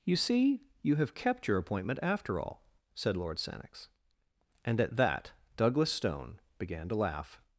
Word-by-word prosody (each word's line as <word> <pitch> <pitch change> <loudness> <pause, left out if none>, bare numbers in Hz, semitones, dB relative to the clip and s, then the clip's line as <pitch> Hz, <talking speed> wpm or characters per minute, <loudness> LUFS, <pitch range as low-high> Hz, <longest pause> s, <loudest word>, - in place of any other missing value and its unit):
"You 180 - +3
see 250 +7 +4 0.2
you 145 - +4
have 150 -5 +1
kept 250 0 -1
your 105 -2 +4
appointment 100 +6 -3
after 175 - 0
all," - - -9 0.3
said - - 0
Lord 85 -3 -5
Sannox. - - -7 0.8
And 115 0 0
at 120 - +1
that - - +2 0.2
Douglas 145 +8 +4
Stone 70 - -3 0.2
began 85 -1 -7
to - - -1
laugh. 90 -9 -3
115 Hz, 160 wpm, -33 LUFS, -, 0.8 s, see